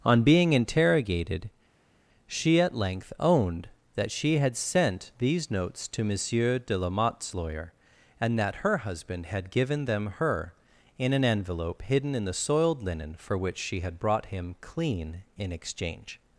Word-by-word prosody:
On 120 Hz, 0 st, +7 dB
being 165 Hz, +3 st, +8 dB
interrogated, 120 Hz, -, +3 dB, 0.7 s
she 165 Hz, +1 st, +4 dB
at 175 Hz, -6 st, +2 dB
length 95 Hz, -4 st, -4 dB
owned 95 Hz, -, +3 dB, 0.3 s
that -, -, -1 dB
she 155 Hz, +1 st, +2 dB
had 135 Hz, -4 st, +2 dB
sent 135 Hz, -, +1 dB
these 145 Hz, +3 st, 0 dB
notes 90 Hz, -3 st, -3 dB
to 115 Hz, -, -4 dB
Monsieur 115 Hz, +5 st, +1 dB
de 120 Hz, -5 st, -3 dB
Lamotte's 95 Hz, +4 st, -1 dB
lawyer, 80 Hz, -2 st, -7 dB, 0.5 s
and 115 Hz, 0 st, +1 dB
that 100 Hz, -2 st, 0 dB
her 205 Hz, +1 st, +1 dB
husband 90 Hz, -, -8 dB
had 95 Hz, +1 st, -6 dB
given 140 Hz, +5 st, +1 dB
them 105 Hz, -4 st, -2 dB
her 90 Hz, -, -1 dB, 0.4 s
in 130 Hz, 0 st, +1 dB
an 135 Hz, -1 st, +4 dB
envelope 90 Hz, -6 st, -1 dB
hidden 140 Hz, +6 st, 0 dB
in 115 Hz, -, -2 dB
the 90 Hz, -2 st, -4 dB
soiled 155 Hz, -, +2 dB
linen 80 Hz, -3 st, -6 dB
for 95 Hz, +4 st, -3 dB
which 95 Hz, -1 st, -4 dB
she 95 Hz, -3 st, -4 dB
had 90 Hz, -2 st, -7 dB
brought 110 Hz, 0 st, +1 dB
him 90 Hz, -1 st, -8 dB
clean 95 Hz, -, -5 dB
in 100 Hz, -4 st, -6 dB
exchange. 85 Hz, -, -8 dB
105 Hz, 155 wpm, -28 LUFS, 90-140 Hz, 0.7 s, being